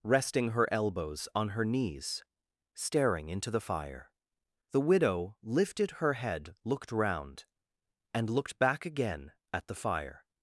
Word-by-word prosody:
Resting 130 +1 +4
her 115 0 +4
elbows 100 -8 -1
on 105 0 +1
her 115 +3 -1
knees, 110 - -1 0.5
staring 75 -1 +2
into 100 +6 -4
the 115 -2 -1
fire, 70 -5 -6 0.6
the 135 - +4
widow 105 - +4
lifted 190 - +1
her 150 -3 +4
head 95 - -5
looked 135 -3 -3
round 90 - -1 0.7
and 115 -1 +1
looked 140 +5 -1
back 130 +5 +4
again 105 - -3 0.2
at - - -3
the - - -7
fire. - - -3
110 Hz, 140 wpm, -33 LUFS, 85-130 Hz, 0.7 s, Resting